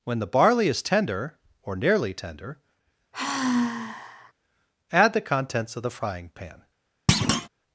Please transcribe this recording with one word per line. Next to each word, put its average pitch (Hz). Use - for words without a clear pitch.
When 120
the 104
barley 208
is 127
tender, 143
or 98
nearly 123
tender, 87
add 208
the 143
contents 131
of 117
the 123
frying 87
pan. 82